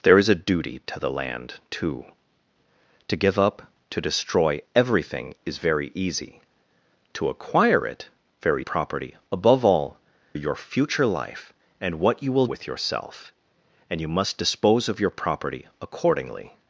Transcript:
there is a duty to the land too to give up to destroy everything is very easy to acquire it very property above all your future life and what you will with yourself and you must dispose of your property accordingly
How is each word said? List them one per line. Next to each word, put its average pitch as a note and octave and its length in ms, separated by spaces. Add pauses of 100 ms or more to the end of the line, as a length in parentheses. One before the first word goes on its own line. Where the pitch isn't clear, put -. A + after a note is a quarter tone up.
there F#2 140
is G2+ 120
a G#2 60
duty E2 520
to - 120
the C2+ 120
land B1+ 440 (140)
too C#2 360 (1040)
to F2+ 80
give F#2+ 200
up G2 260 (280)
to F2+ 100
destroy D#2 600 (120)
everything F#2 640 (100)
is - 140
very D#2 340
easy - 480 (760)
to D2+ 140
acquire D#3+ 560
it - 240 (320)
very D2 220
property C#2+ 560 (180)
above A#2 320
all D#2+ 320 (340)
your D2 220
future C3+ 540
life D2 440 (300)
and F2+ 140
what G2 260
you C#3 100
will C3 140
with - 200
yourself - 680 (560)
and E2 100
you D#2+ 80
must F#2 300
dispose A2 500
of G#2 140
your F#2 100
property C#2+ 560 (140)
accordingly C3 720 (160)